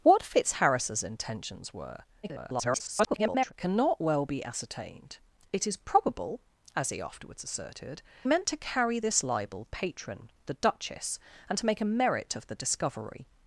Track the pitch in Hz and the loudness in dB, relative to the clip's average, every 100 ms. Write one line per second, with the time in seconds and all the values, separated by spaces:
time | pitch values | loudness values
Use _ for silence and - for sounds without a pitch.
0 | 311 415 - - - - 160 123 - 110 | 10 8 6 2 2 4 4 4 0 -4
1 | - 110 - 110 - 87 - 92 67 - | -4 -6 -6 -6 -8 -12 -14 -12 -12 -12
2 | - _ 202 - - 123 127 - - - | -18 _ -10 -10 -4 -2 0 0 -2 0
3 | 220 190 214 262 254 - 180 202 294 - | 2 4 2 2 0 -2 0 4 4 2
4 | 165 147 143 139 - - - - 92 - | 2 2 0 -4 -4 -8 -8 -10 -10 -14
5 | 143 - _ _ - 196 220 196 - 392 | -18 -20 _ _ -6 -4 -2 -4 4 4
6 | - - 90 214 _ _ - - 135 92 | 4 -4 -6 -8 _ _ -6 -4 -2 -4
7 | 85 - - - - - 80 - - 151 | -8 -12 -16 -12 -10 -8 -10 -12 -12 -12
8 | - - 254 330 403 311 - 262 233 233 | -16 -6 0 2 2 -4 -4 0 2 2
9 | 220 - 131 113 104 95 110 - 185 - | 2 0 2 -2 -2 -8 -10 -6 -6 -6
10 | - 101 110 _ - 143 226 - - - | -12 -12 -14 _ -10 2 2 2 -12 -8
11 | - - - - - 196 226 214 208 226 | -8 -8 -12 -20 -6 0 2 2 2 4
12 | 247 120 - - - 107 131 - 151 - | 2 2 -2 -8 -8 -6 -2 0 -2 -2
13 | 107 - 127 _ | -10 -12 -18 _